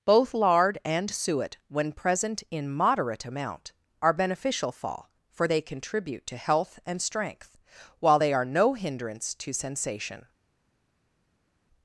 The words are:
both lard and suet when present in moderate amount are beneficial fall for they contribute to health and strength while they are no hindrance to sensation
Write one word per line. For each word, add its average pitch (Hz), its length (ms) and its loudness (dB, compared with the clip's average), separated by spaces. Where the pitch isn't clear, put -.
both 233 280 6
lard 190 500 4
and 170 280 -2
suet - 460 -2
when 151 220 -2
present 190 580 -2
in 143 220 -6
moderate 151 540 0
amount 127 480 -8
are 160 120 4
beneficial 185 580 -2
fall - 380 -10
for - 180 -2
they 160 160 2
contribute 151 640 -8
to 123 100 -10
health 160 500 0
and 180 160 -6
strength - 560 -8
while 151 180 6
they 147 180 4
are 127 120 2
no 175 280 2
hindrance 123 600 -6
to - 180 -10
sensation 127 760 -8